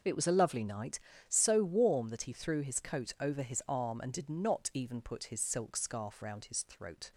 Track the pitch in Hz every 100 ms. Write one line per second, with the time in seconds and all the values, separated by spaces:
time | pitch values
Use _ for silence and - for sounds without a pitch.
0 | 196 156 170 185 175 123 107 101 123 -
1 | - - - - - 220 190 190 240 139
2 | 113 113 - - - 151 143 - - 147
3 | 120 - 143 143 123 127 - 135 120 117
4 | 127 131 143 156 214 - - 135 123 120
5 | - 117 - 113 - 123 110 - - 117
6 | 104 - 110 104 - - - - 95 78
7 | -